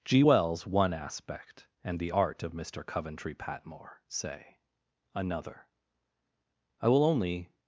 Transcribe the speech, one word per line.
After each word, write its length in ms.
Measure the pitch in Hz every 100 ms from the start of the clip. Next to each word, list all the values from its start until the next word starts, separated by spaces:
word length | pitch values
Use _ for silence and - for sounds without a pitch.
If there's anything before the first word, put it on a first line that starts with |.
G. 200 | - 131
Wells 480 | 147 120 85 85 104
one 260 | 95 95
aspect, 760 | 80 73 - - - - - _ _
and 160 | - 85
the 140 | 85
art 320 | 92 87 -
of 100 | 82
Mister 300 | 78 80 -
Coventry 520 | - - 78 76 80
Patmore 680 | 73 - 69 80 73 - - _
(say) 500 | - 78 71 - _ _ _ _ _ _ 101 92
another. 380 | 82 - - _ _ _ _ _ _ _ _ _ _ _ _
I 60 | 113
will 160 | 135
only 460 | 156 147 90 90 87 _